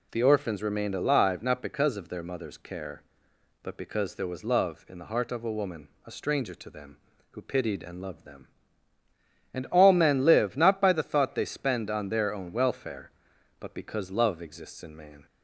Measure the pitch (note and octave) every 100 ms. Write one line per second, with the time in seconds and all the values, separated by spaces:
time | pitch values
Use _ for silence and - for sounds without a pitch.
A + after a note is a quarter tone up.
0 | _ A2+ B2 C#3+ - G2+ G#2 G#2 G#2 F#2+
1 | G#2 C#3 G2 F2+ B2 B2+ G2+ - D3 G#2
2 | E2 F2+ E2+ F2 D#2+ - - F2+ D2+ D2+
3 | _ _ _ _ _ _ - - F2 G#2+
4 | G2 - F#2 E2+ G#2+ B2 F2+ D#2 - F#2
5 | D#2+ A#2 A#2+ A#2+ A#2 G#2+ G2 E2 D2+ _
6 | - - D3 D3 G#2 E2+ E2+ D#2 C#2+ D2
7 | _ _ _ A2 - C3+ A2+ G2 F2+ F2
8 | F#2+ E2 D2 C#2 C2 _ _ _ _ _
9 | _ _ _ _ _ B2 C3 F3 G3 F3+
10 | D#3 C#3 C#3+ D3 G#2 A#2+ E3+ G3 F#3+ E3
11 | - D3 C3 - B2+ - C#3 B2 G#2 G#2+
12 | G2 A2 G#2 G2+ F2+ G2+ B2+ - E2 C#2
13 | C#2 _ _ _ _ _ - - F#2+ G#2+
14 | F#2 G2 A#2 E2 E2 E2 D#2 - E2 D#2
15 | D2+ D2 C#2+ _